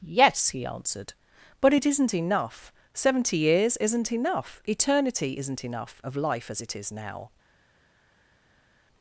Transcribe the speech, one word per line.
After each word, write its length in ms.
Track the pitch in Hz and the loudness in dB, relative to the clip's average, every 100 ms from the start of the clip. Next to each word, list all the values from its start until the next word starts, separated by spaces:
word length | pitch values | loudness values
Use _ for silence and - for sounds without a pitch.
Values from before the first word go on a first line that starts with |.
"Yes," 460 | 165 180 277 - - | -2 6 6 6 -4
he 160 | 131 | -4
answered, 480 | 123 - - 104 104 - _ _ - _ | -8 -6 -8 -8 -14 -18 _ _ -20 _
"but 140 | 269 | 4
it 120 | 285 294 | 4 2
isn't 280 | 277 254 | 2 2
enough. 580 | 180 170 196 117 - - _ _ | 0 0 0 -2 -10 -20 _ _
Seventy 420 | - 269 262 240 165 | 0 2 2 0 2
years 400 | 156 170 226 - | 4 4 4 0
isn't 320 | 214 240 226 | 0 0 -2
enough. 480 | 233 294 320 - - - | -2 -2 -2 -6 -10 -6
Eternity 720 | 214 - 277 269 - 139 131 | -2 2 2 2 -2 -4 -4
isn't 280 | 135 131 | -6 -6
enough 360 | 123 117 113 - | -6 -8 -10 -10
of 120 | 123 139 | -6 -2
life 360 | 151 120 - | -2 -2 -6
as 100 | 107 | -10
it 140 | 117 104 | -8 -10
is 160 | 101 | -10
now." 400 | 104 107 95 107 _ _ _ _ _ _ _ _ _ _ _ _ _ _ _ _ _ | -10 -10 -10 -14 _ _ _ _ _ _ _ _ _ _ _ _ _ _ _ _ _